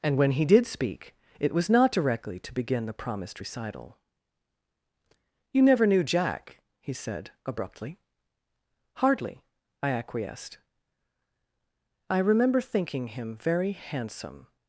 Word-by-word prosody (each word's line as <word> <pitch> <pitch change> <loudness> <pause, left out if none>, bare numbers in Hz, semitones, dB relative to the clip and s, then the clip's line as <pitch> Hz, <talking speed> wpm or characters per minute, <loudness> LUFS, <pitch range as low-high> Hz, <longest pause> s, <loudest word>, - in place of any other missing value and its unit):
And 145 -3 +1
when 140 -1 +5
he 150 +4 +1
did 215 +8 +8
speak 130 - -6 0.2
it 145 0 0
was 175 +4 +1
not 250 +2 +7
directly 125 - -1
to - - -13
begin 125 -1 -2
the 110 - -7
promised 95 -3 -8
recital. 100 - -10 1.6
"You 265 - +5
never 260 -4 +7
knew 190 -3 +5
Jack," 175 +1 -2 0.2
he - - -7
said, - - -8
abruptly. - - -8 1.0
"Hardly," 270 +1 0 0.4
I 140 -1 0
acquiesced. 115 -3 -7 1.5
"I 185 - +2
remember 235 +7 +4
thinking 175 - -3
him 115 -1 -9
very 170 - 0
handsome." 110 - -9
145 Hz, 125 wpm, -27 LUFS, -, 1.6 s, did